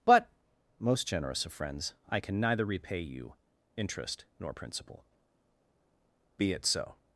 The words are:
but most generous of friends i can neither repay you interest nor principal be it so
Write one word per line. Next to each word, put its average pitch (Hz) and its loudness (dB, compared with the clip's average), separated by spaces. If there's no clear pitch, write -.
but 233 8
most 123 2
generous 71 -2
of 90 -10
friends 73 -6
i 107 -2
can 98 -2
neither 113 2
repay 95 -4
you 64 -10
interest - -6
nor 78 -8
principal - -12
be 98 2
it - -4
so - -2